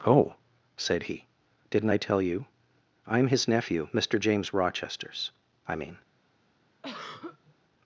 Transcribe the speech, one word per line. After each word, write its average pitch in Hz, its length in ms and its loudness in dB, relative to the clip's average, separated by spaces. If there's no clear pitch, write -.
Oh," 123 260 6
said - 260 -2
he," - 220 -8
didn't 110 180 2
I 104 100 4
tell 101 240 0
you? 92 240 -2
I'm 120 220 4
his 123 200 2
nephew 92 460 0
Mister 107 240 0
James 101 340 2
Rochester's, - 800 -4
I 85 100 -4
mean. 78 200 -8